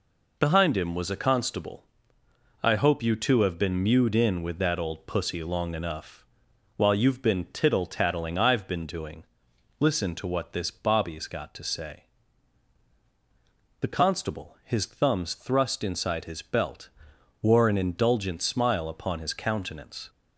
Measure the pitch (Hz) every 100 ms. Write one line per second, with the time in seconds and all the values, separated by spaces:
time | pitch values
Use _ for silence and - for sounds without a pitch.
0 | _ _ _ _ 147 185 185 101 87 85
1 | 90 98 135 131 - - - - _ _
2 | _ _ _ _ _ _ 113 107 143 143
3 | 117 110 - 127 98 85 98 92 98 127
4 | 120 110 117 90 85 85 90 85 82 80
5 | - 104 - 85 80 87 85 82 85 78
6 | - - _ _ _ _ _ - 104 104
7 | 127 123 113 95 85 - 151 107 90 -
8 | 90 85 82 87 117 120 95 87 80 85
9 | 78 78 - _ _ _ _ _ 151 147
10 | 95 82 90 87 - 87 82 - 107 110
11 | 92 80 - 82 71 - - - 78 73
12 | _ _ _ _ _ _ _ _ _ _
13 | _ _ _ _ _ _ _ _ - -
14 | 180 190 - 78 - - _ 113 - -
15 | 139 101 85 - - 135 127 - 101 90
16 | 90 82 82 80 - 120 82 - - _
17 | - _ _ _ 110 117 113 101 92 87
18 | 117 120 95 82 - 127 123 98 80 80
19 | 95 82 80 - 110 110 92 78 - -
20 | - _ _